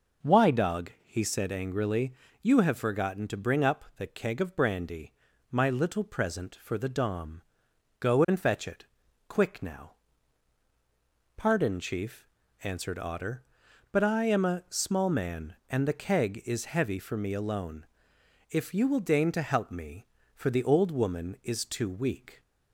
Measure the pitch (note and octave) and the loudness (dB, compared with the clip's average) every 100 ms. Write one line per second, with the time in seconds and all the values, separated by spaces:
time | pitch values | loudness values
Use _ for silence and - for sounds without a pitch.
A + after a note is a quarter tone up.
0 | _ _ C#3 G3+ G#3+ A#2 F#2+ E2+ E2+ - | _ _ 4 6 6 4 2 0 -6 -14
1 | _ A2+ G#2 - F#2+ F#2+ F#2+ F#2 G#2 A2 | _ -4 -2 -2 -2 -4 -4 -2 0 0
2 | C3 - - _ G#3+ C4+ E3+ B2+ A2 G2+ | -2 -6 -20 _ 4 6 6 2 -2 0
3 | G2 G2 G#2 G2+ A2 C#3+ C3+ D3+ - _ | -2 -4 -6 -4 0 2 2 0 -8 _
4 | - - A#2 A#2+ F#3 - B2 F#2 E2+ E2 | -10 -6 -6 -4 -4 2 0 0 -4 -8
5 | - _ _ _ _ B2 C3+ B2+ F3 G#3+ | -12 _ _ _ _ 0 0 2 -2 -2
6 | G3+ - F#2 F2 F#2 - - A2 C3 C3 | -6 -2 -2 -2 -10 -14 -6 -4 -2 -2
7 | A#2+ F2+ D#2+ D#2+ _ _ _ _ _ _ | -2 -2 -8 -14 _ _ _ _ _ _
8 | B2 B2 E3+ F#3 B2+ G2+ - - - _ | 2 6 6 4 2 0 -6 -14 -20 _
9 | _ _ _ - F#3+ - F2+ C#2 D2 _ | _ _ _ 2 2 0 -10 -10 -18 _
10 | _ _ _ _ _ _ _ _ _ _ | _ _ _ _ _ _ _ _ _ _
11 | _ _ _ - G#3+ A3 C3+ F2+ - F2+ | _ _ _ -2 2 4 2 0 -4 -4
12 | G#2+ - _ _ _ _ G2+ F#2 - F2+ | -6 -10 _ _ _ _ -6 -6 -6 -6
13 | E2+ E2+ F#2+ B2+ _ _ _ - _ G3+ | -6 -6 -6 -8 _ _ _ -20 _ 0
14 | G#3 A3 A3+ G3+ F#3 F3+ - - - F#3+ | 2 0 2 2 2 0 -6 -6 -2 0
15 | F#3+ C#3 F2 E2 D#2 - _ C3 C#3 D3 | 2 0 -2 -6 -10 -14 _ -2 -2 -2
16 | - F#3+ G#2+ G#2 - A#2 - E3+ B2+ F#2+ | 0 2 2 -2 -4 -4 -2 -2 0 -2
17 | - A2+ G2+ G2 G#2+ G#2 F2 D#2 - _ | -4 -4 -2 -2 -2 -4 -4 -10 -18 _
18 | _ _ _ _ _ D#3+ D3+ F3+ C4 C#4 | _ _ _ _ _ -4 -2 0 2 0
19 | E3 D3 D#3+ E3+ C#3 B2+ G2+ F2+ D2+ F2 | 2 2 4 0 0 -2 -2 -8 -10 -14
20 | - _ _ _ C#3 B2 B2+ D3+ F#3+ C#3+ | -20 _ _ _ 0 0 4 4 4 2
21 | G2+ F2 F2 G2 - A2+ - - G#2+ F#2 | 0 0 -6 -8 -6 -6 -6 -4 -4 -2
22 | C3 E2 - - _ _ _ | -4 -4 -12 -20 _ _ _